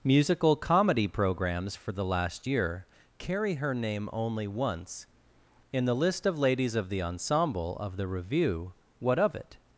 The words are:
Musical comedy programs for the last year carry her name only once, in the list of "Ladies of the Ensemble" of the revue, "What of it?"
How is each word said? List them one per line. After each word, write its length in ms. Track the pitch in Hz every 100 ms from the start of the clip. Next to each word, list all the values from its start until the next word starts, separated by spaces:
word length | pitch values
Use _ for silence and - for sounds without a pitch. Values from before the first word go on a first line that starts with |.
Musical 520 | 135 139 143 175 160
comedy 520 | 151 - 175 208 123 101
programs 680 | - 95 90 90 87 98
for 160 | - -
the 120 | 95
last 440 | 95 92 87 -
year 400 | 127 135 87 87 - - _ _
carry 380 | - 190 214
her 200 | 151 143
name 340 | 127 113 104 104
only 340 | 113 113 110 101
once, 580 | 104 131 85 85 - - _ _ _ _ _ _
in 100 | 131
the 100 | 123
list 320 | 120 175 185
of 140 | 196 160
"Ladies 340 | 135 127 127
of 140 | 110 92
the 140 | 98
Ensemble" 760 | 87 90 - 151 170 92 85 -
of 160 | 101 92
the 100 | 95
revue, 640 | 92 90 151 151 82 90 - _ _
"What 200 | 120 131
of 160 | 196
it?" 220 | - - - _